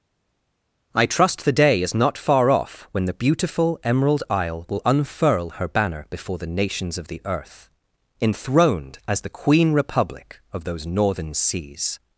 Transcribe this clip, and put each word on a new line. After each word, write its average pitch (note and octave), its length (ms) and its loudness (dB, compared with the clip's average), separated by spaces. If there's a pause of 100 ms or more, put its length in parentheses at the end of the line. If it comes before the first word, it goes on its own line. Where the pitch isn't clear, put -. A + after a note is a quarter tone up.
(920)
I A2+ 120 2
trust - 400 0
the D3 80 2
day C3+ 320 4
is F2 100 -4
not A#2 240 0
far C3 320 4
off - 440 0
when F#2 120 0
the F2+ 80 -2
beautiful E3 680 0
Emerald C3+ 440 2
Isle E2+ 420 -4
will G2+ 180 -2
unfurl B2+ 640 0
her - 160 -6
banner E2+ 420 -2
before - 300 -6
the E2 80 -6
nations F2+ 500 -4
of D#2+ 120 -10
the E2 160 -10
earth, - 440 -8 (520)
enthroned A2 760 0 (100)
as G#2 140 -2
the F2+ 80 -10
Queen D#3+ 440 2
Republic - 680 -2 (120)
of F2 120 -6
those E2 240 -6
northern F2+ 480 0
seas! - 640 -6 (200)